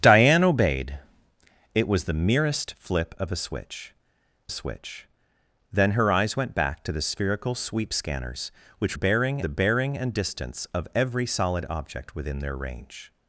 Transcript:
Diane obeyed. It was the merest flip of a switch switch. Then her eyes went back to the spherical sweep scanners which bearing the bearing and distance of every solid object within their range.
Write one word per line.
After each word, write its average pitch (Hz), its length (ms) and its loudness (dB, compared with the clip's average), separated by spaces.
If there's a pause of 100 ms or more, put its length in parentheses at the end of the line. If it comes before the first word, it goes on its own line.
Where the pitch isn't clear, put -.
Diane 123 420 8
obeyed. 73 540 2 (760)
It 110 120 2
was 95 180 2
the - 80 -2
merest 127 680 0
flip 85 400 -2
of 87 120 -4
a - 40 -2
switch - 580 -10 (540)
switch. - 580 -10 (640)
Then 101 200 4
her 107 200 2
eyes 98 240 2
went 135 180 -4
back 71 300 -2
to - 80 -6
the 76 100 -4
spherical 104 540 -2
sweep - 380 -6
scanners 64 580 -6 (280)
which - 180 -2
bearing 117 480 0
the 85 80 -2
bearing 120 480 0
and 120 160 -4
distance - 640 -6
of 87 180 -4
every 123 320 0
solid 90 460 -2
object 76 460 -8
within 69 240 -4
their 69 160 -4
range. - 560 -12 (160)